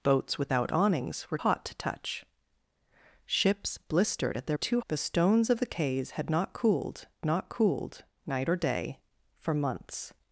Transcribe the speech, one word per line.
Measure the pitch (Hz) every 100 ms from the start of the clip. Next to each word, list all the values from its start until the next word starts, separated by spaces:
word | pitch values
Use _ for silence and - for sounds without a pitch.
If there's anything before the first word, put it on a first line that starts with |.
Boats | 139 135 - -
without | 139 127 -
awnings | 160 208 156 147 - -
were | 156
hot | 220 -
to | -
touch; | - - - - - - _ _ _ _ _ _ _ _ _
ships | - - 190 202 - -
blistered | _ 165 220 - 123 -
at | -
their |
too; | 151 - 240 -
the | 156
stones | - - 180 226 226
of | 233
the | 247
quays | - 143 131 127
had | - 143
not | 156 -
cooled | - 226 165 - - - _
not | 151 170 -
cooled, | - 214 139 - - - _
night | - 135 135
or |
day, | 180 151 87 90 135 _ _ _ _
for | -
months. | 151 139 113 - - - _ _